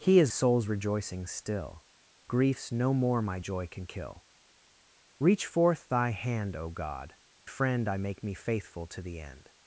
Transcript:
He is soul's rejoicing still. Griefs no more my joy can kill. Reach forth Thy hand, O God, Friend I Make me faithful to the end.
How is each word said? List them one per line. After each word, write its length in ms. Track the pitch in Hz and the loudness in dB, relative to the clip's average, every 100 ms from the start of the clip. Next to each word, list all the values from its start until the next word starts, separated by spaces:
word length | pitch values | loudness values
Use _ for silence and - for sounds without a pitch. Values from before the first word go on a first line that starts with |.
He 180 | - 190 | 8 8
is 140 | 139 | 8
soul's 400 | - 127 120 104 | 4 2 4 2
rejoicing 580 | 104 104 104 - 92 90 | -2 0 -2 -2 -8 -8
still. 600 | - - 104 76 82 _ _ _ _ - | -8 -4 -4 -6 -12 _ _ _ _ -4
Griefs 420 | 123 135 131 - | 2 2 0 -4
no 220 | 117 131 | 0 2
more 300 | 135 123 120 | 2 2 2
my 180 | 104 92 | 0 -4
joy 300 | 90 92 90 | -4 -4 -6
can 180 | - 90 | -10 -10
kill. 380 | 101 67 50 _ _ _ _ _ _ _ _ _ _ | -10 -10 -12 _ _ _ _ _ _ _ _ _ _
Reach 260 | 156 208 - | 4 4 2
forth 420 | 165 170 165 - | 4 4 4 -2
Thy 220 | 123 120 | 0 0
hand, 460 | 98 123 113 101 78 | -2 -2 -2 -2 -4
O 140 | 82 | -8
God, 440 | 85 78 67 69 - _ _ | -6 -6 -8 -12 -18 _ _
Friend 440 | - - 135 123 107 | -20 -2 0 0 -2
I 80 | 98 | -2
Make 260 | 98 98 | -4 -4
me 120 | 107 | -8
faithful 520 | 95 - 110 - 87 82 | -6 -4 -4 -4 -12 -10
to 160 | - | -10
the 160 | 90 82 | -10 -10
end. 320 | 73 67 - _ | -12 -16 -20 _